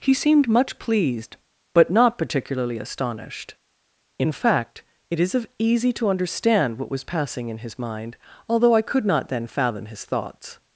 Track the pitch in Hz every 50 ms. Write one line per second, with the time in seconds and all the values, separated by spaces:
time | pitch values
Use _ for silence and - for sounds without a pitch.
0 | - 269 269 - - 294 311 294 269 233 214 233 262 - - _ - - 226 214
1 | 180 135 123 113 - - - _ _ _ _ _ _ _ _ 175 170 - 175 220
2 | 247 233 - - 165 131 - 139 - - 139 127 123 120 120 110 120 - - -
3 | 135 120 113 113 - 110 - - - - - _ _ _ _ _ _ _ _ _
4 | _ _ _ - 175 160 - - - 240 180 127 117 _ _ - _ _ _ _
5 | _ _ 170 151 175 185 - 254 226 _ _ _ 226 226 233 233 233 254 240 -
6 | 240 202 190 180 185 175 - - - 226 226 196 147 120 113 117 135 - 139 131
7 | - - 170 165 147 - - 127 120 117 110 110 110 117 - - 123 117 110 107
8 | 110 117 117 _ _ - - - _ - 233 226 233 240 233 220 220 - - 262
9 | 208 208 170 135 - - 135 117 117 117 - - 131 123 110 101 104 107 110 -
10 | - _ 131 117 - - - _ - - - _ _ _ _